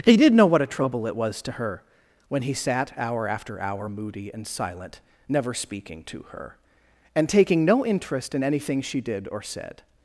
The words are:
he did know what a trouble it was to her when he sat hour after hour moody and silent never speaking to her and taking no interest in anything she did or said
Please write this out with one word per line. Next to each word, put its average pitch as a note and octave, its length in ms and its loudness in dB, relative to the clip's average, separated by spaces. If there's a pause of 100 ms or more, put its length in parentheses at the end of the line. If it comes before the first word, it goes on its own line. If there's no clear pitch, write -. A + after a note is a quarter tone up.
he A#3 120 10
did C4+ 160 8
know A3+ 120 10
what E3 160 6
a C#3 60 0
trouble B2 400 -2
it G#2+ 80 -4
was A2+ 280 -2
to C3 100 -8
her A2 300 -6 (460)
when C#3 140 -2
he C3+ 100 -4
sat B2+ 440 -2
hour A#2 300 -4
after G#2 320 -6
hour G2+ 300 -6
moody G2+ 460 -10
and G#2+ 140 -12
silent F2+ 540 -10 (280)
never B2+ 260 -2
speaking F2+ 500 -10
to - 260 -14
her - 260 -16 (580)
and D#3 140 2
taking F#3+ 360 4
no A#3 220 4
interest F3 480 -4
in C#3 80 0
anything C#3 400 -2
she C3+ 180 -4
did G#2 300 -6
or G#2 120 -8
said - 400 -14 (220)